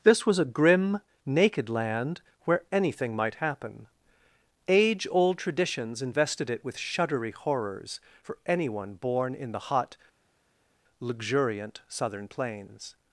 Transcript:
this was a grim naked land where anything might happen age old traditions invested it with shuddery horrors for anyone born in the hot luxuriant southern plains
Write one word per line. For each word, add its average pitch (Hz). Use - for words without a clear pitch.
this 226
was 190
a 165
grim 180
naked 143
land 113
where 170
anything 156
might 110
happen 110
age 208
old 180
traditions 135
invested 131
it 117
with 123
shuddery 135
horrors 110
for -
anyone 107
born 127
in 127
the 104
hot -
luxuriant 113
southern 101
plains 104